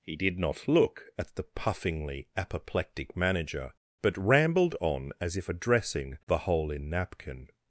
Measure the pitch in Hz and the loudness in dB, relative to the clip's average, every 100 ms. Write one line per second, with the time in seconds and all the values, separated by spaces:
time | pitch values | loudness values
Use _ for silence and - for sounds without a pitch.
0 | - 80 95 90 82 - - 160 113 - | -8 0 0 2 -2 0 2 4 4 0
1 | - - 101 - - - - 101 92 80 | -12 -8 -6 -6 -8 -4 -4 -2 -2 -2
2 | 76 69 - - 98 85 - 90 - - | -4 -8 -6 -8 -4 -6 -2 -4 -2 -8
3 | 67 90 90 92 78 73 65 - _ _ | -8 0 2 2 -2 -6 -8 -14 _ _
4 | 107 95 95 139 160 170 175 - 85 67 | 0 0 4 6 6 4 2 2 0 0
5 | 67 - 87 92 - 85 120 120 - 78 | -4 -4 -4 -4 -4 -4 2 2 2 -4
6 | 67 67 - 85 - 85 76 73 71 85 | -6 -10 0 0 2 0 0 -4 -2 -2
7 | 90 - - 65 64 _ _ | -2 -8 -12 -12 -14 _ _